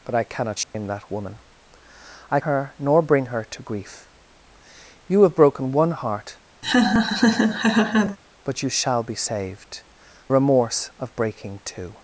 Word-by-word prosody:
But 130 - -6
I 115 - +2
cannot 110 -1 -6
shame 105 -1 -5
that 100 -1 -9
woman 105 +1 -9 0.9
I 140 - +3
her 140 -2 -2
nor 145 +3 +4
bring 145 -5 +2
her 115 -3 -5
to - - -13
grief. 105 -4 -11 1.0
You 200 +3 +4
have 185 -5 +7
broken 140 -4 +4
one 160 +4 +3
heart, 110 -8 -7 2.0
but 135 0 -5
you 135 - -1
shall 125 -3 0
be 115 -1 -9
saved 100 -2 -6 0.5
remorse 135 -3 +3
of 130 -3 -10
breaking 105 -3 -6
two. 90 -2 -10
125 Hz, 135 wpm, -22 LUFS, 105-140 Hz, 2.0 s, have